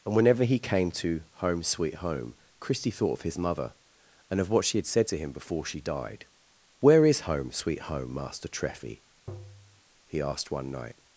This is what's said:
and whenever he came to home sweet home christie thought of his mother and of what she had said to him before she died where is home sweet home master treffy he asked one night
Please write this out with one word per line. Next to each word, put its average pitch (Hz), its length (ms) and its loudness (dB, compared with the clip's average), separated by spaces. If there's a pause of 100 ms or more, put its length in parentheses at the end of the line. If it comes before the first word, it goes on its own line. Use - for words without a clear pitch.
and 104 100 -2
whenever 120 300 6
he 123 120 2
came 95 340 2
to 82 300 -2 (140)
home 87 260 0
sweet 80 340 0
home 67 380 -6 (260)
christie - 360 -4
thought 82 240 0
of - 40 -16
his 85 140 -4
mother 87 360 -2 (560)
and 95 100 0
of 92 100 -2
what 107 160 4
she - 120 0
had 98 100 0
said 113 200 4
to 82 100 -4
him 76 140 -6
before 76 340 -6
she 78 140 -8
died 69 460 -8 (540)
where 156 240 10
is 151 180 4
home 69 300 -2
sweet - 300 -4
home 65 320 -6
master 67 340 -8
treffy - 540 -8 (1040)
he 78 140 -4
asked 69 320 -4
one 67 180 -4
night 60 280 -10 (180)